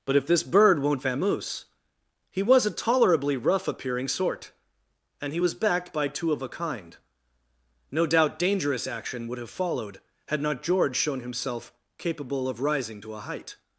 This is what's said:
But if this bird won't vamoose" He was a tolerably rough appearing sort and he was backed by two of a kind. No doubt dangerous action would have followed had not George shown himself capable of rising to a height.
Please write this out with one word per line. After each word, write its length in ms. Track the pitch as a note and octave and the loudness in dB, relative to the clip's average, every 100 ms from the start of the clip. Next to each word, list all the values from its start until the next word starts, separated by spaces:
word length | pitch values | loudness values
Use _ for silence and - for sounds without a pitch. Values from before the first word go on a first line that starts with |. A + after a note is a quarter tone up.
But 100 | - | 2
if 100 | C3+ | 2
this 180 | C3+ E3 | 4 0
bird 380 | C3 F3 G#3+ E3 | 4 4 6 4
won't 220 | C#3+ C#3 | 2 0
vamoose" 640 | C3 B2+ G3 C3 - - - _ _ _ _ _ _ | 0 0 0 -2 -4 -12 -14 _ _ _ _ _ _
He 100 | - | -2
was 240 | G3 B3+ G3 | 6 6 6
a 60 | |
tolerably 640 | - - B3+ G#3+ D#3+ C#3+ C3+ | -2 0 4 6 4 2 2
rough 320 | C3 F#3 D#3+ | 2 2 0
appearing 400 | C3 B2+ B2 C3 | -4 -4 -2 -4
sort 440 | - F#3 G#2 - _ _ _ _ _ _ _ | -2 -2 -2 -12 _ _ _ _ _ _ _
and 120 | C#3+ | -6
he 60 | D#3+ | 0
was 160 | F3 | -2
backed 380 | B2 G#3+ F3+ F3+ | 2 0 0 -2
by 160 | D#3 C#3+ | -2 -2
two 240 | - E3 | -2 -2
of 100 | C#3 | 0
a 60 | B2+ | -2
kind. 480 | - E3 A#2+ E2+ - _ _ _ _ _ _ _ _ _ | -6 -6 -6 -10 -20 _ _ _ _ _ _ _ _ _
No 160 | D3 E3 | -2 2
doubt 320 | E3 D#3 D3+ | 4 4 2
dangerous 480 | F3+ G3+ C#3+ B2+ C3 | 0 0 0 -2 -4
action 420 | A#2 - B2 A#2 | -8 -8 -8 -6
would 100 | B2 | -6
have 120 | A#2 | -8
followed 500 | - F3+ C#3+ G#2 F#2 _ _ - | -4 -2 -2 -4 -12 _ _ -6
had 140 | D3 | -2
not 220 | D3+ D3 | 0 -2
George 340 | E3+ F#3 D3+ B2 | 0 2 2 2
shown 240 | D3+ C3+ | -2 -2
himself 520 | A#2+ B2 C3+ A#2+ - _ _ - | -6 -6 -4 -6 -10 _ _ -6
capable 520 | F3 D#3 C3 C#3 C3 | -4 -4 -4 -2 -2
of 120 | A#2 | 0
rising 420 | C#3+ D3 A2+ G#2+ | 0 0 -4 -8
to 140 | G#2+ | -10
a 80 | G#2+ | -10
height. 340 | A#2+ C#3+ - - _ | -8 -10 -10 -20 _